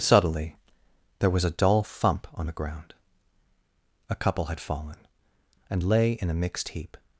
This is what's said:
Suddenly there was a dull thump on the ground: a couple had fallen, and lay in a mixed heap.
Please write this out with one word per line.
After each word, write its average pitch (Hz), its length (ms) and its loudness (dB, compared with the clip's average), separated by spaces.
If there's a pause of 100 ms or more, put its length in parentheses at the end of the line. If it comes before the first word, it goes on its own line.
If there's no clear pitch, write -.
Suddenly 80 540 4 (640)
there 98 100 2
was 90 160 2
a 85 60 2
dull 101 320 4
thump - 500 -2
on 80 160 -6
the 80 60 -8
ground: 76 420 -10 (1120)
a - 60 -2
couple 90 300 -2
had 80 160 -6
fallen, 76 340 -8 (760)
and 92 140 -2
lay 113 380 2
in 92 80 -2
a 82 60 -2
mixed 87 340 -4
heap. - 300 -12 (220)